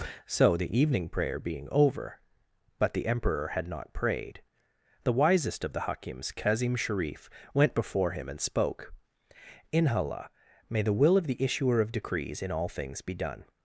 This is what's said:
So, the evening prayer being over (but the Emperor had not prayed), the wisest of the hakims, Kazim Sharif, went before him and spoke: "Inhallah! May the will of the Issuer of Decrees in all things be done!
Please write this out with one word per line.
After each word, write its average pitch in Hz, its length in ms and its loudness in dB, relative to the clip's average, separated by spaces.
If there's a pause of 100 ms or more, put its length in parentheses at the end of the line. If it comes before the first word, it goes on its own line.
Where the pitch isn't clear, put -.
(240)
So, 98 320 4
the 90 200 0
evening 123 320 2
prayer 71 300 -2
being 73 320 -6
over 131 500 2 (580)
(but 104 160 0
the 90 100 0
Emperor 85 440 0
had 87 180 -4
not 82 260 -8
prayed), 80 480 -4 (600)
the 127 80 2
wisest 143 540 2
of 76 80 -6
the - 180 -4
hakims, - 420 -8
Kazim 120 440 0
Sharif, 95 520 -4 (240)
went 143 200 4
before 95 380 0
him 65 160 -8
and 73 140 -8
spoke: - 520 -2 (760)
"Inhallah! 113 580 0 (380)
May 113 140 0
the 104 100 2
will 143 240 6
of 175 120 2
the 127 140 -2
Issuer 127 380 2
of 107 160 0
Decrees 76 460 -4
in 92 100 -4
all 82 160 -2
things 67 320 -8
be 92 140 -8
done! 69 320 -6 (180)